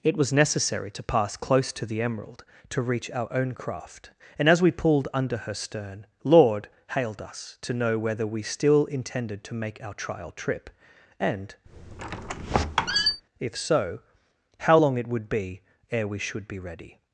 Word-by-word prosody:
It 155 Hz, +1 st, +2 dB
was 145 Hz, -4 st, +2 dB
necessary 150 Hz, +1 st, +3 dB
to -, -, -11 dB
pass 105 Hz, -1 st, 0 dB
close 130 Hz, 0 st, +2 dB
to -, -, -6 dB
the 110 Hz, 0 st, -4 dB
Emerald 115 Hz, -3 st, -6 dB, 0.3 s
to -, -, -2 dB
reach 120 Hz, -2 st, -3 dB
our 120 Hz, -4 st, -5 dB
own 130 Hz, 0 st, -1 dB
craft, -, -, -11 dB, 0.3 s
and 145 Hz, +2 st, +6 dB
as 170 Hz, +1 st, +8 dB
we 175 Hz, -2 st, +7 dB
pulled 155 Hz, -4 st, +2 dB
under 130 Hz, -2 st, -1 dB
her 105 Hz, -1 st, -7 dB
stern, 100 Hz, 0 st, -9 dB, 0.2 s
Lord 135 Hz, -9 st, +7 dB, 0.2 s
hailed 115 Hz, -7 st, -3 dB
us -, -, -13 dB
to 130 Hz, -, -4 dB
know 115 Hz, -2 st, 0 dB
whether 110 Hz, 0 st, -2 dB
we 110 Hz, +1 st, -5 dB
still 145 Hz, +6 st, +4 dB
intended 120 Hz, -7 st, -6 dB
to -, -, -12 dB
make 110 Hz, -2 st, -7 dB
our -, -, -10 dB
trial -, -, -8 dB
trip, -, -, -6 dB, 0.5 s
and, 100 Hz, +2 st, -3 dB, 1.8 s
if -, -, -6 dB
so, -, -, 0 dB, 0.6 s
how 160 Hz, -1 st, +7 dB
long 150 Hz, -5 st, +7 dB
it 120 Hz, -1 st, -4 dB
would 120 Hz, -3 st, -4 dB
be 95 Hz, -2 st, -4 dB, 0.3 s
ere 110 Hz, -3 st, -1 dB
we 100 Hz, 0 st, -6 dB
should 100 Hz, 0 st, -6 dB
be 100 Hz, -3 st, -9 dB
ready. 85 Hz, -3 st, -14 dB
120 Hz, 170 wpm, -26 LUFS, 105-135 Hz, 1.8 s, as